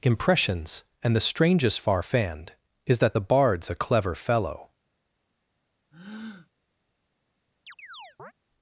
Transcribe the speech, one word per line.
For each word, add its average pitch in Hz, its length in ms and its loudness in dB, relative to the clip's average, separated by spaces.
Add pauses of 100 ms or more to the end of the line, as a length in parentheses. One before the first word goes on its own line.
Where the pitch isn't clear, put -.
Impressions! 110 800 0 (200)
and 117 120 2
the 110 40 4
strangest 160 600 2
far 95 220 0
fanned 85 520 -4 (320)
Is 123 140 2
that 117 160 2
the 107 80 0
bard's 117 500 2
a 87 40 -4
clever 98 400 0
fellow." 101 540 -4 (4000)